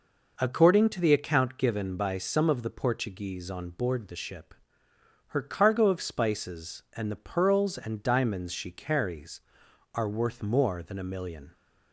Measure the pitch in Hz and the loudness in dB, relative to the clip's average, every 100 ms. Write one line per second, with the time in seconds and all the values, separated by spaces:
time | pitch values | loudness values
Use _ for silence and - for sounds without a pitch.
0 | _ _ _ - 131 131 165 196 220 185 | _ _ _ -4 -4 6 8 8 4 2
1 | 170 147 - 147 127 - 123 104 95 92 | 4 4 4 2 2 0 0 2 -2 -2
2 | 101 95 - 156 160 127 113 - 127 113 | -2 -2 -2 0 2 0 -2 -4 -4 -2
3 | 107 95 98 92 87 92 87 85 123 127 | -6 -6 -8 -6 -6 -6 -8 -4 -2 -2
4 | 101 87 - 87 - - _ _ _ _ | -6 -12 -10 -12 -16 -20 _ _ _ _
5 | _ _ _ 143 127 - 208 220 214 175 | _ _ _ -6 -6 4 4 6 4 2
6 | - - 113 104 - 85 82 - _ - | -4 0 0 0 -6 -10 -12 -16 _ -6
7 | 110 107 - - 190 196 202 - 110 110 | -6 -6 -4 0 2 2 0 -6 -8 -4
8 | 123 123 123 95 90 - 92 - - 151 | 2 2 2 -2 -6 -8 -10 -10 -2 0
9 | 101 80 76 - _ _ - _ _ - | 0 -6 -12 -18 _ _ -20 _ _ -4
10 | 107 107 117 - 104 123 120 90 80 98 | -2 0 -2 -2 0 2 2 -2 -8 -6
11 | 92 95 92 78 85 _ _ _ _ | -6 -6 -6 -8 -14 _ _ _ _